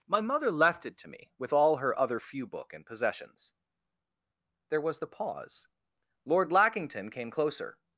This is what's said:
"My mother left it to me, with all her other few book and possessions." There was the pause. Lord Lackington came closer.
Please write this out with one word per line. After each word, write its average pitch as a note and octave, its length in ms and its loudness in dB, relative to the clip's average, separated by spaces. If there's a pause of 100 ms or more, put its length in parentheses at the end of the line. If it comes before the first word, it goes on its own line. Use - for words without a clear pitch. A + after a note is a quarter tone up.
"My G#3 140 0
mother C4 300 0
left E3 340 4
it G2+ 120 -8
to - 100 -16
me, - 300 -20
with B2+ 160 -4
all D3 240 6
her B2+ 200 0
other A#2+ 220 0
few B2+ 300 -8
book E2 260 -12
and D#2 120 -16
possessions." - 680 -6 (1160)
There D3+ 120 0
was D#3 180 -4
the D3+ 80 -8
pause. - 600 -10 (560)
Lord E3 260 2
Lackington E3+ 600 2
came A#2 200 -10
closer. - 500 -4 (160)